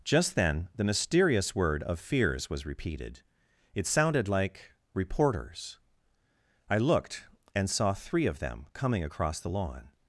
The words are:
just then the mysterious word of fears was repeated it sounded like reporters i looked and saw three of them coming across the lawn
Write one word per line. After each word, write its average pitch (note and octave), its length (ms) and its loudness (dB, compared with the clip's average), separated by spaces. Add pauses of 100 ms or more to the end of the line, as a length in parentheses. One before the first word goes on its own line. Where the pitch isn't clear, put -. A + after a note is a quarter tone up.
just D#3+ 320 2
then E2+ 400 2
the G#2 80 -2
mysterious A2+ 720 2
word D#2+ 280 2
of E2+ 160 -4
fears F2 500 0
was C#2+ 160 -6
repeated C#2 560 -8 (540)
it G2+ 120 -2
sounded D3+ 400 2
like G2 440 -2 (220)
reporters G2 880 -2 (920)
i G2+ 80 2
looked B2 480 0 (300)
and G2 140 0
saw G2+ 240 2
three E3+ 320 -2
of D#2 140 -2
them A#1+ 340 -8
coming A#2+ 300 0
across D#2 360 -2
the F2+ 100 -6
lawn F2 420 -6 (180)